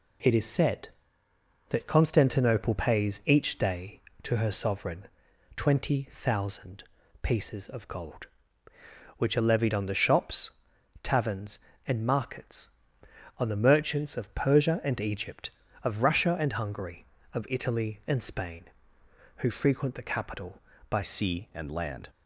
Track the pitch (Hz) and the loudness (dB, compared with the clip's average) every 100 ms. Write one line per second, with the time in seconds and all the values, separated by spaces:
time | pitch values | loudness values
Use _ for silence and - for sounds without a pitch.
0 | _ _ 131 113 - - 151 101 - _ | _ _ 2 4 4 4 2 0 -12 _
1 | _ _ _ _ _ _ _ 120 - 156 | _ _ _ _ _ _ _ -6 4 4
2 | 160 - 135 139 120 113 - 107 - 110 | 6 6 6 4 4 2 2 0 2 2
3 | 104 - - 147 - - 104 90 95 - | 2 -2 4 2 2 -2 -2 -2 -10 -16
4 | - - - 113 110 - 110 98 95 85 | -20 -14 -4 -2 0 0 0 -2 -6 -10
5 | - _ _ _ _ - 151 139 - 139 | -14 _ _ _ _ -2 2 2 0 -4
6 | 135 - - 104 98 - 92 95 - _ | -4 -6 -2 -2 -2 -4 -8 -18 -20 _
7 | _ - - 113 - 104 - 131 - - | _ -6 -2 0 -2 -4 -8 -8 -10 -10
8 | 80 - - _ _ _ - - - - | -10 -14 -18 _ _ _ -20 -20 -20 -20
9 | - - 113 - 113 110 113 104 98 98 | -20 -4 -2 2 2 4 2 0 -2 0
10 | - 147 - - - _ _ _ _ - | 2 2 2 -2 -2 _ _ _ _ -12
11 | - 131 113 98 104 - - _ - 117 | 0 0 0 -6 -8 -12 -14 _ -4 -2
12 | 113 139 - - - - - _ _ _ | 0 0 -2 -12 -12 -12 -12 _ _ _
13 | - - - - 117 101 120 151 147 147 | -20 -20 -20 -4 -2 2 4 4 4 -2
14 | 147 - 101 - 135 147 147 165 147 123 | -4 -6 -8 -4 4 6 6 0 -2 -2
15 | 107 104 - - - _ _ - 127 104 | -2 -4 -6 -8 -14 _ _ -6 -4 2
16 | 135 - 175 175 147 113 104 101 92 82 | 2 4 2 0 0 -2 -4 -6 -8 -10
17 | - _ - 123 107 127 - 117 110 104 | -20 _ -8 -8 -4 -2 -2 -2 -4 -6
18 | - 135 - - 90 85 - _ _ _ | -4 0 0 -2 -8 -10 -18 _ _ _
19 | - - - - 123 - 143 135 135 123 | -20 -20 -20 -4 -4 0 0 0 -4 -8
20 | - - - - 90 - _ - - 107 | -6 -6 -6 -10 -12 -14 _ -20 -4 -2
21 | 95 - 98 87 104 80 76 78 78 64 | 0 0 0 -2 -6 -10 -8 -6 -6 -8
22 | - _ | -14 _